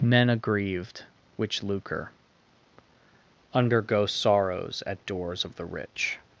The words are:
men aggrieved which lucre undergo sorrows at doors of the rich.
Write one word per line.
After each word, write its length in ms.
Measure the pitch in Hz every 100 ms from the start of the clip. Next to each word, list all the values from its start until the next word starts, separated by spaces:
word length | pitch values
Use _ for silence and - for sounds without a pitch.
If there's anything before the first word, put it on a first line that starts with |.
men 280 | 120 123 123
aggrieved 720 | 117 104 104 98 90 - - - _ _ -
which 240 | 110 -
lucre 500 | 101 98 - - - _ _ _ _ _ _ - _ _ _ _ _ _ _
undergo 520 | 135 120 117 107 107
sorrows 760 | 104 - 113 101 95 90 85 - -
at 180 | 95
doors 380 | - 92 87 90
of 100 | 90 -
the 80 |
rich. 560 | 87 87 - - - - _ _